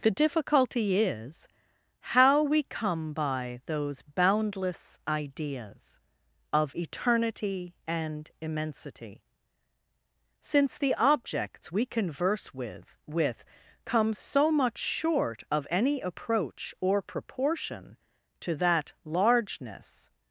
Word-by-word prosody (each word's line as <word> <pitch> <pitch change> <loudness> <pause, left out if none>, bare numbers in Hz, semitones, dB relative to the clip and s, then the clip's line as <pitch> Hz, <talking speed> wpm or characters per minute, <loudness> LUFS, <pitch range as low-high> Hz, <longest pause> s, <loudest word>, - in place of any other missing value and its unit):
The 220 - +5
difficulty 260 - +3
is, 130 - -5 0.7
how 270 +3 +9
we 305 0 +3
come 165 - -3
by 130 -5 -3
those 145 -3 -3
BOUNDLESS 185 +3 0
IDEAS 145 -6 -5 0.5
of 150 -3 +2
eternity 200 -1 -1
and 155 -2 -4
immensity; 155 -3 -7 1.2
since 285 -2 +2
the 275 -2 +2
objects 275 - +1
we 210 +8 +1
converse 190 - -1
with 125 -4 -10
with 160 +2 -1 0.4
come 220 -2 +2
so 290 +7 +2
much 260 -6 +2
short 290 - 0
of 150 -1 0
any 255 +11 +2
approach 185 - -3
or 195 +2 +2
proportion 290 +6 -4 0.4
to 170 - -2
that 170 -1 +2
largeness. 180 - 0
185 Hz, 100 wpm, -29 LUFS, 155-240 Hz, 1.2 s, how